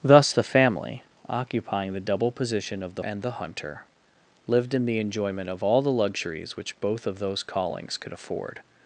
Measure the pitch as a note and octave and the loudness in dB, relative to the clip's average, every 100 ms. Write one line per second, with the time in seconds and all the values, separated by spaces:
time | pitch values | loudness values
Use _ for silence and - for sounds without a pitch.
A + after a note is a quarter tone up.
0 | C3+ C#3+ C3+ - A#2 C3 C3 F#2 - A#2+ | 12 10 10 2 4 6 6 2 -6 -12
1 | - _ - A#2+ B2+ A2+ - G2+ F#2+ F#2+ | -16 _ -6 -6 -2 -6 -2 -4 -4 -6
2 | G2 G2 A#2 B2 A#2+ G#2+ - G2 F#2 F#2 | -2 0 0 -2 -2 -2 -4 -8 -8 -6
3 | F#2 G#2 B2 A#2+ E2 - D2 C#2+ - _ | -6 -6 -6 -6 -10 -10 -12 -12 -18 _
4 | _ _ _ _ - A#2+ B2 C3 A#2+ A2 | _ _ _ _ 0 2 2 0 0 0
5 | G#2+ G#2+ G2+ F#2+ F2+ F#2 G2+ B2 C#3 B2 | -2 -2 -4 -4 -6 -2 2 2 2 2
6 | G2+ G2+ F2+ D#2+ F2 - G2 - G2+ A2+ | 0 -2 -8 -8 -10 -10 -12 -4 -4 -2
7 | G#2+ F#2+ G2+ G2 - F#2+ F2+ - - - | -4 -4 -6 -6 -4 -2 -2 -4 -10 -10
8 | - - - F2+ - - - _ | -10 -14 -8 -8 -8 -14 -20 _